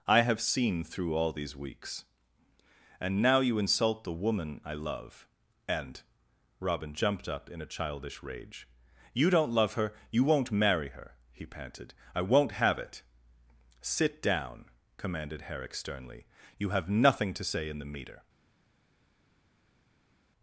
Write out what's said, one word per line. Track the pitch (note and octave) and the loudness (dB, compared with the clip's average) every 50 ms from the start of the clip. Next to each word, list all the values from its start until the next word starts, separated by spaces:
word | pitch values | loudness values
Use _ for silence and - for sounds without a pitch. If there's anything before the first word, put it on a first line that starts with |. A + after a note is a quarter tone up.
| _ | _
I | - G#2+ A#2 | 6 6 6
have | A#2 A#2+ A#2 - | 6 4 0 0
seen | - - - C3+ B2 A2+ F2+ E2 E2 | 0 -2 0 2 2 2 2 0 -2
through | - - - F2+ E2+ D#2 | -4 -4 -4 -2 0 2
all | D#2+ E2 E2 | 2 2 0
these | D2+ D2+ D2 C#2+ C#2 | 0 -2 -6 -6 -8
weeks. | C#2 C#2+ C#2 - _ - - - - - _ _ _ _ _ _ _ _ _ _ _ _ _ _ _ _ - - _ | -8 -10 -10 -10 _ -12 -12 -12 -12 -12 _ _ _ _ _ _ _ _ _ _ _ _ _ _ _ _ -20 -12 _
And | - F#2 G2 G2 | -4 -2 0 4
now | A2+ B2+ C3 C3+ | 4 4 4 4
you | C3+ B2 A2+ G#2+ | 4 2 2 2
insult | G2+ F2+ - - A#2 A2 A2 A2 - | 2 2 2 2 2 2 2 0 -4
the | F2+ | -6
woman | E2+ E2 F#2+ A2 A2+ F#2+ E2 D2+ D2 - - | -6 -2 0 0 0 0 -4 -6 -8 -10 -10
I | D#2 D2+ | -8 -8
love, | D2+ D#2 D2+ C#2 A#1 A#1 A1 - - - _ _ _ _ _ _ _ _ | -6 -4 -6 -6 -6 -10 -14 -18 -20 -20 _ _ _ _ _ _ _ _
and" | - F2+ D#2 C#2+ C2 C2 - - _ _ _ _ _ _ _ _ _ _ _ | -4 -2 -2 -2 -6 -12 -16 -18 _ _ _ _ _ _ _ _ _ _ _
Robin | F#2 F#2 F2 D#2 D#2 D2+ D2+ | -2 -2 -2 -2 -4 -8 -4
jumped | - A2 G#2 G2+ F2+ - | 0 0 0 0 -2 -4
up | F2 D2+ C#2+ - - | -6 -6 -6 -8 -12
in | E2+ E2 | -10 -10
a | D2+ C#2 | -10 -10
childish | - - E2 D2+ D2 C#2+ C#2 C#2+ - - - | -6 -4 -4 -4 -4 -6 -8 -10 -10 -10 -10
rage. | C2+ C2 A#1+ G#1+ G#1+ - - - _ - _ _ _ _ - - - _ | -10 -10 -10 -12 -14 -16 -18 -18 _ -20 _ _ _ _ -20 -20 -6 _
"You | A#2+ C#3+ F3+ | 2 4 6
don't | F3+ E3 D#3 B2 | 6 4 4 4
love | A#2 A2+ G#2+ G2+ - | 4 4 4 4 2
her | A2+ G#2+ G#2 - - - - | 0 0 -2 -2 -10 -14 0
you | - A#2 C3 | 2 2 4
won't | C#3+ D#3 C#3+ B2+ - | 6 4 2 2 0
marry | G#2+ G2+ G#2+ G#2 F#2 E2 D2 C#2 | 2 4 4 4 4 2 0 -6
her," | - - - - - _ _ _ | -10 -12 -16 -18 -20 _ _ _
he | - - D#2+ | -14 -14 -12
panted. | - - D#2 C#2 B1+ - - - - - _ - - - | -12 -10 -12 -12 -12 -12 -14 -16 -16 -18 _ -20 -6 -4
"I | F2+ F#2 | -2 2
won't | F#2+ A#2+ C#3+ D3 - - | 4 4 4 4 4 0
have | - A#2+ G#2 F2+ - | 2 2 2 2 2
it!" | A#1+ - - - _ _ _ _ _ - - _ _ _ - _ _ _ _ - | -6 -10 -14 -20 _ _ _ _ _ -20 -20 _ _ _ -20 _ _ _ _ -12
"Sit | - - - - D#3+ D3+ - - - | -8 -6 0 0 0 0 0 0 0
down," | G#2+ F#2 D#2+ C#2 B1 A#1+ A1+ - - _ _ _ _ _ | 2 2 2 -2 -6 -12 -14 -18 -20 _ _ _ _ _
commanded | - - F#2+ F2 D#2+ D2+ D2 D#2 D2+ - | -8 -4 -4 -2 -2 -4 -6 -8 -8 -8
Herrick | - E2 C2+ B1+ B1+ - | -8 -8 -8 -8 -8 -10
sternly, | - - - C#2+ C2+ B1+ A#1+ A1+ A1+ - _ _ - - - _ | -8 -8 -8 -8 -8 -10 -12 -14 -16 -18 _ _ -20 -20 -20 _
"you | _ G2+ F#2+ | _ -2 0
have | G2+ G2 E2 F2+ | 0 0 2 2
nothing | G2+ A2 B2+ C#3 B2+ - A2+ F#2+ F2 | 4 6 6 6 6 6 -2 -2 -2
to | - G2 | -4 -6
say | - - F#2 D#2 D#2 | -4 -4 -4 -4 -4
in | D2+ | -6
the | D2 D2 | -8 -8
meter. | D2 D2 C#2+ B1+ - G#1+ - _ _ _ _ _ _ _ _ _ _ _ _ _ _ _ _ _ _ _ _ _ _ _ _ _ _ _ _ _ _ _ _ _ _ _ _ _ _ _ _ _ _ _ _ | -8 -8 -10 -10 -12 -16 -20 _ _ _ _ _ _ _ _ _ _ _ _ _ _ _ _ _ _ _ _ _ _ _ _ _ _ _ _ _ _ _ _ _ _ _ _ _ _ _ _ _ _ _ _